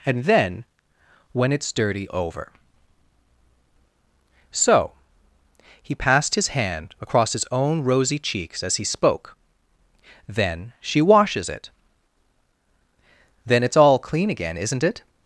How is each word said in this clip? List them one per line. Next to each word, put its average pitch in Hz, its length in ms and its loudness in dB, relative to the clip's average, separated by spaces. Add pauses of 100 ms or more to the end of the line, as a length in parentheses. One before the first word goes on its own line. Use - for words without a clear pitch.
And 123 200 -2
then, 120 380 0 (680)
when 123 200 0
it's 143 200 -2
dirty 101 420 -2
over 85 380 -6 (2000)
so" - 440 2 (880)
(he - 100 -8
passed 135 420 0
his 202 120 -2
hand 92 540 -6
across - 320 0
his 113 180 -4
own 143 320 0
rosy 131 340 0
cheeks - 460 -8
as 92 140 -2
he 107 60 -6
spoke) - 540 -2 (880)
"then 98 540 -4
she - 220 0
washes 196 480 4
it." - 200 -12 (1800)
"Then 120 160 2
it's 123 160 0
all 147 220 8
clean 180 300 -2
again, 82 280 -6
isn't 117 280 -2
it?" - 180 -4 (240)